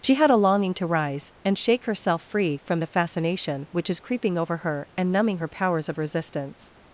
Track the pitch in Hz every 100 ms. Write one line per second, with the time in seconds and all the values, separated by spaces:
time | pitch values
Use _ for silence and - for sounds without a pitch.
0 | - 269 302 233 202 202 190 185 170 165
1 | 147 139 - - 196 196 - 240 - 208
2 | 196 170 - 208 180 143 - 170 160 180
3 | 170 170 165 180 - 139 143 175 165 175
4 | - 247 214 175 165 170 170 147 143 -
5 | 180 190 220 185 165 - 185 165 151 160
6 | 151 165 - 151 139 - - - -